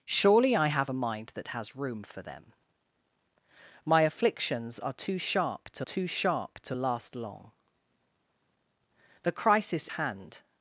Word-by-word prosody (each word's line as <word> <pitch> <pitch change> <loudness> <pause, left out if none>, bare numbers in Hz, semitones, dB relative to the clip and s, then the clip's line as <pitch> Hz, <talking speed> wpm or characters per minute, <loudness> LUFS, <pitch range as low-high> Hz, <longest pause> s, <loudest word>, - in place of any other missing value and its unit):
Surely 230 +5 +6
I 155 -8 +4
have 140 -2 0
a - - -3
mind 115 -3 -4
that - - -10
has 115 -1 -4
room 130 -6 -6
for - - -14
them. - - -15 1.3
My 160 0 +6
afflictions 140 - 0
are 135 - -5
too 190 +6 -4
sharp - - -1
to - - -7
too 185 -1 -4
sharp 175 0 -1
to 130 - -7
last 125 -1 -3
long. 115 -4 -11 1.7
The 175 - +1
crisis 210 -6 +2
hand. 115 -12 -5
140 Hz, 135 wpm, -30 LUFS, 120-180 Hz, 1.7 s, Surely